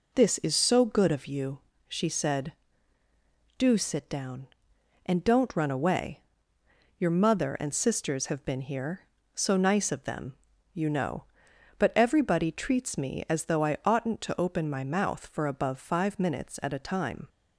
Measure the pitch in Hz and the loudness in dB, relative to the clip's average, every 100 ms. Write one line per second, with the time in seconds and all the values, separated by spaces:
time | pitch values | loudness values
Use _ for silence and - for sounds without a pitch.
0 | _ - 202 - 160 - - 247 240 - | _ 4 4 4 -2 0 4 4 4 4
1 | 185 143 - 139 135 139 _ _ _ - | 2 2 -4 -6 -6 -8 _ _ _ -6
2 | 165 - 151 139 139 _ _ _ _ _ | -4 -2 -2 -2 -4 _ _ _ _ _
3 | _ _ _ _ _ _ 254 220 - 151 | _ _ _ _ _ _ 4 4 2 -6
4 | - 143 131 127 135 _ _ _ _ _ | -6 -8 -6 -10 -14 _ _ _ _ _
5 | - 180 226 247 156 - 147 131 170 165 | -2 2 4 4 4 0 0 2 2 0
6 | - 139 _ _ _ _ _ _ _ _ | -2 -12 _ _ _ _ _ _ _ _
7 | 175 170 214 208 135 - 147 - 240 220 | 0 4 4 4 0 -2 -4 0 0 0
8 | - 135 - 139 - 131 135 135 135 185 | -4 -4 -4 -4 -4 -6 -6 -6 -6 -8
9 | _ _ _ - - 190 185 202 - 131 | _ _ _ -6 0 2 4 2 0 -4
10 | - - 85 - _ _ _ 170 156 147 | -6 -8 -10 -14 _ _ _ -4 -2 0
11 | 92 - - _ _ _ - _ 208 - | -2 -6 -12 _ _ _ -20 _ 2 4
12 | 240 311 247 170 165 - - 254 - - | 4 4 2 2 0 -4 -2 -2 0 -6
13 | 135 - - 160 - 160 151 147 - 226 | -4 -6 -4 -4 0 0 0 0 0 0
14 | 226 214 - - 175 - 156 135 135 170 | 0 -6 -6 -2 -2 -2 -4 -4 -4 -2
15 | 202 - - - 147 139 135 131 - 170 | -2 -4 -8 -4 -4 -2 -4 -4 -4 -2
16 | 202 196 180 135 - - 139 139 - - | -2 0 -2 -2 -8 -8 -6 -6 -6 -4
17 | 139 - - _ _ | -4 -8 -14 _ _